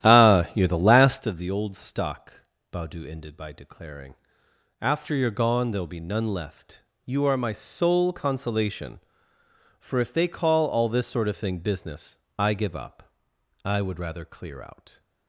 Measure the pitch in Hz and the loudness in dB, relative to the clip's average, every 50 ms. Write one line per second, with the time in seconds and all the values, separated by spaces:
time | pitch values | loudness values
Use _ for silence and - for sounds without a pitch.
0 | - 110 117 120 117 110 101 90 85 - - - 92 85 87 82 90 104 120 127 | 8 10 10 10 10 10 8 6 4 0 0 0 2 2 2 4 6 8 8 8
1 | 135 131 - - - 117 92 82 90 87 98 101 107 104 95 - - - - - | 8 6 4 -2 -6 -6 -6 -4 -6 -4 -4 -4 -4 -6 -8 -12 -16 -10 -6 -4
2 | 90 76 69 - _ - - - _ _ _ _ _ _ - 87 82 78 82 82 | -4 -4 -6 -8 _ -20 -20 -20 _ _ _ _ _ _ -8 -8 -8 -8 -10 -12
3 | 76 67 80 80 78 78 76 78 80 76 73 - 78 _ - - 85 78 73 71 | -12 -10 -12 -12 -14 -14 -14 -12 -14 -14 -14 -16 -20 _ -18 -16 -14 -14 -12 -14
4 | 67 67 65 _ _ _ _ _ _ _ _ _ _ _ _ _ - 123 147 - | -14 -16 -20 _ _ _ _ _ _ _ _ _ _ _ _ _ -4 -4 -4 -4
5 | - - 151 139 127 120 104 - 117 117 120 123 123 120 104 98 90 76 87 82 | -4 -4 -2 0 0 -2 0 0 0 0 2 0 -2 -2 -4 -4 -6 -6 -8 -10
6 | 82 85 101 110 113 110 101 90 78 73 - - - - - - _ _ _ _ | -8 -4 -4 -2 -2 -2 -4 -4 -6 -10 -14 -20 -20 -20 -20 -20 _ _ _ _
7 | _ - 127 143 143 139 135 131 120 113 104 - - - - - 170 170 175 180 | _ -6 -2 0 0 0 0 0 -2 -4 -6 -6 -10 -12 -4 -2 0 2 2 2
8 | 180 180 175 - - 143 135 127 - 120 110 110 110 104 - - 73 64 55 - | 0 0 -4 -2 -4 -2 -2 -2 -4 -2 0 0 0 0 -4 -8 -12 -12 -14 -18
9 | _ _ _ _ _ _ _ _ _ _ _ _ _ _ _ _ _ - - 127 | _ _ _ _ _ _ _ _ _ _ _ _ _ _ _ _ _ -4 -2 -2
10 | 120 - - 160 175 170 - - 170 160 160 160 156 - - 117 117 113 110 123 | -2 0 0 -2 -2 -2 -4 -2 0 2 2 2 2 0 2 0 0 2 0 -2
11 | 120 - - 120 110 104 101 - - 95 92 87 85 104 98 90 - 85 71 71 | -2 0 -2 -2 0 0 -2 -2 -4 -4 -4 -2 -2 -4 -4 -4 -6 -12 -12 -12
12 | - - - _ _ _ _ - 101 107 107 95 107 92 82 73 58 - _ - | -16 -20 -20 _ _ _ _ -2 0 0 0 0 -4 -4 -4 -8 -12 -14 _ -20
13 | - _ _ _ _ _ _ _ _ _ _ _ _ 98 104 101 101 92 90 82 | -20 _ _ _ _ _ _ _ _ _ _ _ _ -4 -2 -2 -2 -4 -4 -6
14 | 87 82 80 85 80 _ - - 92 82 69 65 50 - - - _ - - _ | -6 -8 -8 -10 -12 _ -14 -14 -12 -12 -12 -12 -14 -16 -20 -20 _ -20 -20 _
15 | _ _ _ _ _ | _ _ _ _ _